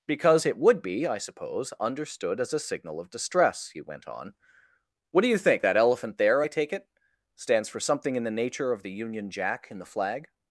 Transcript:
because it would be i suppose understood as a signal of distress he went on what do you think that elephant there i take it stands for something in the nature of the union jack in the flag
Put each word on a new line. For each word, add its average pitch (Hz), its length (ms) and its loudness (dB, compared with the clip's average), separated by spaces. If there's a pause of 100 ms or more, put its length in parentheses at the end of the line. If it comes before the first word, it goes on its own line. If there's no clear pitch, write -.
because 160 380 4
it 139 120 0
would 180 240 4
be 98 240 -4
i 120 120 -2
suppose - 640 -8
understood 117 600 -4
as 123 140 -2
a 151 60 -2
signal 80 400 -8
of 87 100 -12
distress - 600 0
he 80 120 -12
went 73 260 -12
on 65 280 -12 (760)
what 175 100 4
do 233 60 2
you 233 100 2
think 143 260 2
that 95 160 4
elephant 117 400 4
there 110 240 4
i 147 80 0
take 151 240 -2
it 196 160 -8 (460)
stands 110 340 0
for 110 120 -8
something 139 360 0
in 117 80 -2
the 113 60 -2
nature 123 420 -2
of 104 100 -4
the 98 80 -10
union 107 400 -8
jack 98 400 -6
in 104 80 -12
the 90 60 -12
flag 107 440 -4 (220)